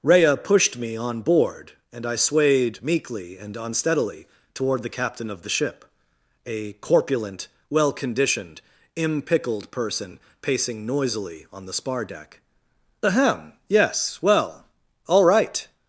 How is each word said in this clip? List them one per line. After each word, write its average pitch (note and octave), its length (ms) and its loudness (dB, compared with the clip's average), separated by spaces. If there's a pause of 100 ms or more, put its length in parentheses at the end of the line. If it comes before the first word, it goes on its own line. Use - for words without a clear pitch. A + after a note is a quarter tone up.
Rhea D#3 320 6
pushed - 420 2
me A2+ 200 -6
on A#2 240 -6
board G#2 520 0 (200)
and A#2+ 120 -10
I A#2 100 -4
swayed C3+ 680 2
meekly A2+ 560 -6
and G#2 180 -12
unsteadily A#2 720 -2 (260)
toward C3 280 -2
the A#2 80 -8
captain A#2+ 400 -6
of F#2 120 -10
the G2+ 80 -12
ship, - 340 -4 (640)
a G#2+ 280 -8
corpulent, A#2 760 0 (200)
well D3 240 2
conditioned, A#2 720 -2 (340)
impickled D3+ 720 -2
person G2+ 500 -6 (200)
pacing A#2+ 460 -4
noisily A2 680 -4
on F#2+ 140 -14
the F#2 80 -10
spar B2+ 300 -6
deck. D#2+ 360 -16 (600)
"Ahem, F3+ 520 0 (140)
yes; - 540 2
well; D3+ 440 2 (400)
all F#3+ 180 6
right. F#3+ 440 2 (200)